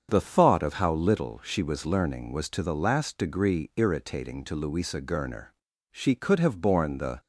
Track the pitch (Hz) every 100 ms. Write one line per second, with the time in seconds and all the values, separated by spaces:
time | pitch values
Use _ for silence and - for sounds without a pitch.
0 | - 104 - - 165 85 78 - 90 80
1 | 87 107 64 57 - - 76 73 76 95
2 | 82 62 60 71 78 - 85 76 95 139
3 | - - 87 87 101 87 76 - 113 76
4 | - 71 62 65 65 78 76 82 85 73
5 | 69 82 67 55 - _ _ _ _ -
6 | - 127 - 196 170 95 101 92 78 67
7 | 67 64